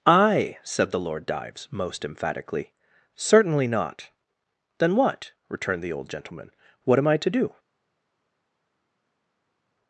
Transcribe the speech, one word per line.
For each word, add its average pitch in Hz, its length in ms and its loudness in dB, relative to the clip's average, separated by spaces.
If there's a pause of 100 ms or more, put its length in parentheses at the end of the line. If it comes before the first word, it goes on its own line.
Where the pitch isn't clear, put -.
'I!' 180 600 4
said - 260 -2
the 92 100 -2
Lord 80 280 -6
Dives, 65 420 -8
most 92 340 -8
emphatically: 78 720 -6 (420)
'Certainly 160 520 4
not.' 107 420 -4 (680)
'Then 170 180 2
what,' - 380 -2 (160)
returned 90 340 -4
the 87 80 -6
old 71 180 -8
gentleman, 78 420 -12 (340)
'what 123 140 6
am 143 80 2
I 156 100 4
to 170 120 -2
do? 247 240 -2 (2250)